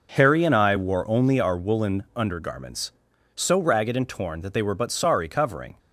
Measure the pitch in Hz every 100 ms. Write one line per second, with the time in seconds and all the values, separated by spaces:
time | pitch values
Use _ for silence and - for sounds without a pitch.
0 | _ - 139 160 170 113 104 98 92 92
1 | - 113 131 135 92 90 92 110 107 98
2 | - 120 107 87 78 62 64 62 - _
3 | _ _ _ - - 185 165 110 110 123
4 | 127 - 90 80 95 113 104 95 120 -
5 | 170 120 82 - 147 78 60 - _